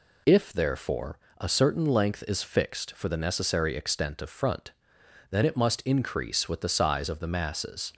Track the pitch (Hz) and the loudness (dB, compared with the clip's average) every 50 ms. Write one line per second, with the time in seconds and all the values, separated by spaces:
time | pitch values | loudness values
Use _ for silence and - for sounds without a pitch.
0 | _ _ _ _ _ 139 160 151 - - - 85 80 71 65 - - - 69 58 | _ _ _ _ _ 6 6 6 4 0 -2 0 0 0 0 -2 -2 -4 -2 -2
1 | 58 - - _ _ _ _ _ - 101 - - 131 - - 165 160 147 127 110 | -4 -8 -10 _ _ _ _ _ -4 -2 2 4 4 4 4 2 2 4 4 4
2 | 101 104 101 - - - 98 - - - - - - - - - - - - - | 4 4 0 -2 -4 -4 -4 -4 -4 0 0 0 0 0 -6 -12 -12 -12 -10 -6
3 | - 90 80 82 78 87 - - 92 - - 85 80 78 64 73 - - - - | -4 -4 -2 -2 -2 -2 -2 -2 -2 0 0 0 0 0 -2 -4 -4 -6 -4 -2
4 | 78 71 73 - 76 - - - - 127 82 - _ - _ _ _ _ _ _ | -4 -6 -4 -8 -10 -12 -6 -4 -2 -2 -2 -4 _ -18 _ _ _ _ _ _
5 | - - - - - _ - 101 117 156 - 127 117 117 - - - 131 135 139 | -20 -20 -20 -20 -14 _ 0 2 2 2 2 2 2 2 2 0 0 0 2 2
6 | - - - 76 62 55 - - - - 85 - - 90 - - 90 78 71 69 | 0 0 -4 -4 -4 -2 -4 -4 -2 -2 -4 -2 -2 -2 2 2 2 2 2 0
7 | 71 76 78 76 82 82 87 87 82 76 76 - - - - - - - - | -2 -4 -4 -4 -4 -2 -2 -2 -2 -4 -4 -6 -8 -8 -10 -10 -12 -10 -10